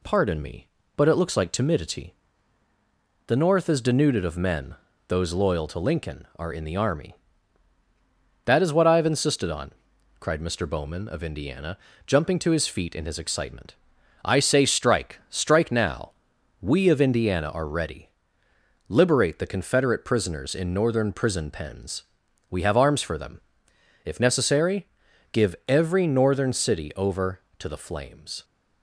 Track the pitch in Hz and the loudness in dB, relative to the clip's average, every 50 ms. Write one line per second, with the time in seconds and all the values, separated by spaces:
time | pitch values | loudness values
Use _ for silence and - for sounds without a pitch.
0 | _ - - 202 156 104 82 76 71 60 60 - - _ _ _ _ _ _ - | _ 0 2 2 2 2 0 -4 -6 -10 -12 -14 -18 _ _ _ _ _ _ 2
1 | 147 156 147 127 - - - - 92 85 - - 123 151 165 139 80 - - - | 4 4 4 4 2 0 0 0 0 0 -2 -2 0 0 0 0 -2 -6 -8 -10
2 | 69 - _ _ _ _ _ _ _ _ _ _ _ _ _ _ _ _ _ _ | -10 -14 _ _ _ _ _ _ _ _ _ _ _ _ _ _ _ _ _ _
3 | _ _ _ _ _ - 117 127 160 180 196 185 - - 156 131 110 123 123 131 | _ _ _ _ _ -2 0 2 2 2 2 2 2 0 -2 0 2 2 4 4
4 | 151 147 127 107 90 87 80 87 90 92 85 73 67 69 71 _ _ _ _ _ | 4 4 4 2 0 -2 -2 -2 -2 -2 -2 -2 -6 -10 -16 _ _ _ _ _
5 | _ _ 90 92 92 80 85 95 101 95 90 85 78 76 - 85 87 127 170 151 | _ _ 0 0 0 0 0 0 2 2 2 0 -2 -4 -6 -4 -2 -2 -2 -2
6 | - - 71 69 - _ _ - 82 82 67 82 78 78 82 98 110 107 85 73 | -4 -8 -12 -12 -18 _ _ -10 -10 -8 -8 -8 -8 -6 -4 -2 -2 -2 -2 -6
7 | - - - _ _ _ _ _ _ _ _ _ _ _ _ _ _ _ _ _ | -10 -16 -20 _ _ _ _ _ _ _ _ _ _ _ _ _ _ _ _ _
8 | _ _ _ _ _ _ _ _ _ - 127 156 185 165 143 165 165 165 165 170 | _ _ _ _ _ _ _ _ _ 2 4 4 4 2 2 4 4 6 6 4
9 | 151 160 160 - - 151 - - - 85 78 71 69 69 _ _ _ _ _ _ | 4 2 0 0 0 -2 -2 -2 -4 -4 -4 -6 -8 -12 _ _ _ _ _ _
10 | _ _ _ _ - - 80 76 80 85 - - 87 76 80 78 73 73 82 90 | _ _ _ _ -6 -6 -4 -4 -4 -8 -6 -6 -6 -4 -4 -6 -6 -6 -8 -8
11 | 104 - - 78 85 80 76 76 71 69 64 71 76 78 - _ _ - - _ | -8 -8 -10 -8 -8 -8 -8 -8 -10 -10 -10 -10 -10 -10 -12 _ _ -20 -20 _
12 | _ - - 143 160 - 185 170 - 175 165 156 - - - - 87 82 - - | _ 2 2 2 2 2 -2 -2 0 0 0 0 0 -2 -4 -4 -6 -4 -6 -8
13 | 78 82 78 - 80 - - - 71 64 65 - - - - _ _ _ _ _ | -8 -6 -8 -8 -8 -6 -6 -6 -6 -8 -10 -16 -20 -20 -20 _ _ _ _ _
14 | _ _ _ _ - - 117 143 135 - - 143 139 - - - - 123 107 76 | _ _ _ _ -2 2 2 2 4 4 4 4 4 4 0 2 4 4 2 2
15 | - _ - - _ _ - - - - 151 165 160 - 120 120 110 85 65 - | 0 _ -18 -20 _ _ -6 -6 2 4 4 4 4 2 2 2 2 0 -2 -6
16 | - - _ _ _ _ _ _ _ _ _ _ - 90 143 190 190 185 156 131 | -12 -16 _ _ _ _ _ _ _ _ _ _ 0 0 2 4 6 4 4 6
17 | 143 131 120 117 113 104 92 85 78 76 - 85 80 76 73 85 82 76 - - | 4 2 4 2 2 2 2 0 -2 -4 -4 -6 -6 -4 -2 -4 -4 -4 -8 -14
18 | - _ _ _ _ _ _ _ _ _ _ _ _ _ _ _ _ _ 95 131 | -18 _ _ _ _ _ _ _ _ _ _ _ _ _ _ _ _ _ 4 4
19 | 180 170 160 127 101 82 - - - - - 95 87 - - 127 131 127 110 - | 6 6 6 4 4 2 0 -6 -8 -6 -4 -6 -4 0 0 0 2 2 -2 -2
20 | _ - 127 113 95 92 82 69 67 - - - 92 90 90 98 110 117 110 113 | _ -2 0 0 0 -2 -6 -8 -8 -10 -8 -6 -4 -2 0 0 0 2 2 0
21 | 110 104 95 - - 117 92 87 78 71 - - 80 69 62 58 55 - - - | -2 -2 -2 -2 -2 -2 -2 -2 -6 -8 -10 -10 -12 -12 -12 -14 -14 -12 -12 -12
22 | _ _ _ _ _ _ _ _ _ _ 90 92 82 104 104 117 135 147 147 131 | _ _ _ _ _ _ _ _ _ _ -6 -2 0 2 4 4 4 4 2 0
23 | - - 82 73 69 - - - _ _ _ _ _ _ _ _ _ _ _ _ | -2 -4 -6 -6 -6 -12 -14 -18 _ _ _ _ _ _ _ _ _ _ _ _
24 | _ - - - 113 123 - - 127 - 143 143 160 180 196 196 - _ _ _ | _ -10 -4 0 2 2 2 2 0 2 2 2 2 0 -2 -4 -6 _ _ _
25 | _ _ _ _ _ _ - 113 107 95 82 - _ - 131 151 165 160 175 196 | _ _ _ _ _ _ 2 2 2 2 0 -8 _ 0 2 2 2 2 0 0
26 | 180 160 135 131 131 139 139 131 135 131 120 - - - 107 82 76 76 - 95 | 2 2 4 4 4 4 4 2 0 -2 -2 -2 0 0 0 0 -2 -8 -4 -2
27 | 98 98 90 92 95 95 95 - _ _ _ _ - 80 76 - - - 87 76 | -2 0 0 0 -2 -4 -4 -8 _ _ _ _ -10 -10 -10 -10 -10 -10 -10 -10
28 | 71 - - - 76 - - - - _ _ _ _ _ _ _ | -10 -12 -16 -20 -16 -14 -14 -14 -16 _ _ _ _ _ _ _